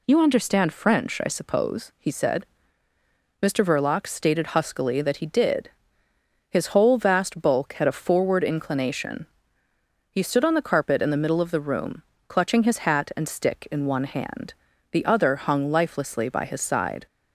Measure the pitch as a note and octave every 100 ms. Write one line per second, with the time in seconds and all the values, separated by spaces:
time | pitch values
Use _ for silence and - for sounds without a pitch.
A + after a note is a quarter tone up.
0 | - D#4 D#4 B3+ - G3 F3 - G#3 F#3+
1 | - - - - - - - - - _
2 | D#3 - C3 - - _ _ _ _ _
3 | _ _ _ _ G3+ - F#3 D3 C#3+ F3
4 | - - D#3+ D#3 D#3 D#3+ D#3 - C3 C3
5 | D3 C#3+ D#3 A#3 A3 - - _ _ _
6 | _ _ _ _ _ F3+ - G3+ A3+ B3+
7 | G3+ F#3 F#3+ E3+ D#3 C3 D3 - C#3+ -
8 | - F3+ F#3+ F#3 - D#3+ - C#3+ B2+ -
9 | - - - _ _ _ _ _ _ _
10 | _ G3 F3+ A#3+ D#4 D#4+ - E3+ D3 C#3
11 | D3 D3 D#3 E3 E3+ E3 C#3+ A2+ F2+ -
12 | _ _ _ - F3+ A#3 A3+ - - D3
13 | C#3+ - D#3 - C#3 - - D3 C#3 C3
14 | C3+ C#3+ - - - - _ _ _ E3+
15 | - G#3+ C#3 C3+ - C#3+ C#3 D#3 E3+ -
16 | C#3 - A#2 - - - - B2+ F2+ G1+
17 | - _ _